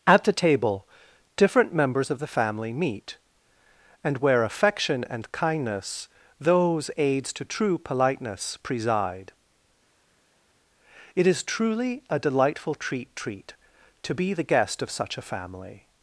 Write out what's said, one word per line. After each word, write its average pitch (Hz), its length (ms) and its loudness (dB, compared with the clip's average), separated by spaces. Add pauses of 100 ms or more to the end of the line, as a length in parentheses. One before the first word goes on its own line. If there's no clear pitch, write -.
At 196 160 8
the 202 100 2
table, 120 520 2 (520)
different 208 360 4
members 135 360 0
of 135 100 -4
the - 140 -8
family 110 400 -2
meet; 135 440 -6 (880)
and 143 140 -2
where 127 260 4
affection 143 640 0
and 113 240 -10
kindness, 139 760 -4 (320)
those 170 580 2
aids 139 340 0
to - 120 -10
true 202 320 -2
politeness, 131 880 -2
preside, 104 680 -2 (1800)
it 180 140 4
is 175 160 2
truly 226 680 -2
a 151 80 0
delightful 139 560 2
treat - 420 -8
treat - 380 -10 (480)
to 139 140 -4
be 185 200 -2
the 170 120 -2
guest 120 360 2
of 117 80 -4
such - 280 -6
a - 100 -14
family. 92 560 -12 (200)